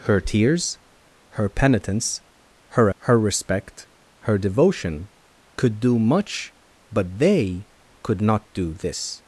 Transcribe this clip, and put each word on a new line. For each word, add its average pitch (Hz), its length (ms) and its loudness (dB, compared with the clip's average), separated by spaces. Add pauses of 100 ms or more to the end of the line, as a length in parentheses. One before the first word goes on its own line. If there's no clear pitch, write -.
Her 101 140 2
tears, 123 600 0 (500)
her 107 180 -4
penitence, 113 720 0 (480)
her 113 200 4 (100)
her 120 180 2
respect, - 720 -4 (320)
her 104 180 0
devotion 98 720 0 (460)
could 110 240 0
do 120 200 2
much, 135 540 0 (380)
but 98 280 -4
they 113 500 0 (340)
could 101 180 -2
not 104 320 0
do 85 200 -4
this. - 440 -8 (100)